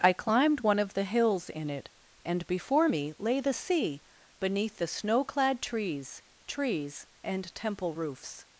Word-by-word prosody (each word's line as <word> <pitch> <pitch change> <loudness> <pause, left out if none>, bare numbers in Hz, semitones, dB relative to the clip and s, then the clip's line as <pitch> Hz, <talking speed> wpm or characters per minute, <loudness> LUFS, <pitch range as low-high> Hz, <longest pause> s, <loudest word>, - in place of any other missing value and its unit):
I 180 0 +9
climbed 260 +10 +4
one 210 -2 +4
of 205 -1 0
the 195 - +1
hills 210 -3 +2
in 155 -1 -6
it, 140 -2 -6 0.3
and 175 +1 -2
before 270 - +3
me 150 - 0
lay 240 +6 +1
the 275 0 +1
sea, 295 - 0 0.3
beneath 200 +3 -1
the 170 - 0
snow 220 - +1
clad 270 -3 +1
trees 175 - -4 0.2
trees 155 - -3 0.2
and 190 -2 -4
temple 195 -7 -3
roofs. 155 -5 -7
200 Hz, 160 wpm, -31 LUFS, 170-240 Hz, 0.3 s, I